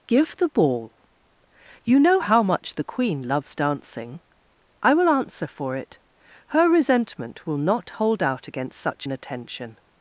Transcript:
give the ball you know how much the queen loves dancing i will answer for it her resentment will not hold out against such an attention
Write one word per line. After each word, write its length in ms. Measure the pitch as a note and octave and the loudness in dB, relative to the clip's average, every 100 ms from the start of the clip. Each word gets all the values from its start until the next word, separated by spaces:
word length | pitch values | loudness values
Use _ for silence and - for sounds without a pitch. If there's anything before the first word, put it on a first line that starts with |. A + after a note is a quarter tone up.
| - | 2
give 280 | A#3 D#4+ | 2 2
the 140 | - E4+ | -2 0
ball 440 | - D3+ A#2+ A2+ _ _ _ _ _ _ _ - - | 2 2 0 -6 _ _ _ _ _ _ _ -20 -10
you 160 | - C4+ | 2 6
know 200 | D4+ F#4 | 6 4
how 240 | G3 A3+ | 4 2
much 320 | G3 F3 - | 4 0 -4
the 80 | - | -8
queen 440 | - - B3 C#3+ B2 | -8 -2 -2 -2 -2
loves 280 | C#3+ - | -2 -4
dancing 640 | - D3 C#3+ - - A#2+ C#3 _ _ _ _ _ _ | -2 -2 -2 -8 -12 -12 -16 _ _ _ _ _ _
i 100 | A3 | 2
will 160 | D4+ F4+ | 4 4
answer 380 | C#4 - - D#3 | 2 -2 -8 -10
for 280 | - C3+ | -6 -6
it 240 | C3 - - _ _ _ - _ | -6 -8 -20 _ _ _ -20 _
her 220 | D4+ E4+ | 2 4
resentment 760 | E4+ C#4+ B3 A3+ - A#2+ - - | 4 4 2 0 -8 -10 -10 -6
will 100 | D3 | -2
not 340 | D#3 A#3 - | 0 0 -4
hold 300 | - A3 A3 | -2 0 2
out 260 | D3 C3 - | 0 -2 -8
against 320 | C3 C3 - | -8 -8 -6
such 280 | D#3 - | -6 -6
an 80 | C#3 | -8
attention 680 | C3+ - B2 A#2 - A#2 A2 _ _ | -8 -8 -10 -10 -12 -12 -14 _ _